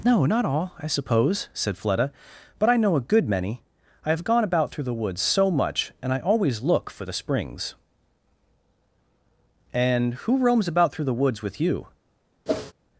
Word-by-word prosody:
"No, 240 -2 +5
not 230 +3 +2
all, 155 +7 -1
I 155 - -6
suppose," 140 - +1
said 100 -4 -2
Fleda, 100 +7 0 0.5
"but 215 +3 +3
I 245 - +6
know 210 -6 +3
a 140 - +2
good 215 - +2
many. 100 +4 -2 0.4
I - - -4
have 160 +1 +1
gone 230 +4 +3
about 175 -7 +1
through 145 - -6
the 125 -1 -3
woods 100 -5 -3
so 195 0 +4
much, 145 -6 0
and 130 0 -3
I 130 - +1
always 175 - +1
look - - +1
for - - -10
the - - -8
springs." - - -4 2.0
"And 125 -1 +1
who 245 - 0
roams 245 -5 +3
about 170 -2 +3
through 150 - -5
the 130 - 0
woods 125 -3 0
with 100 - -6
you?" - - -1
145 Hz, 175 wpm, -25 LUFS, 120-200 Hz, 2.0 s, I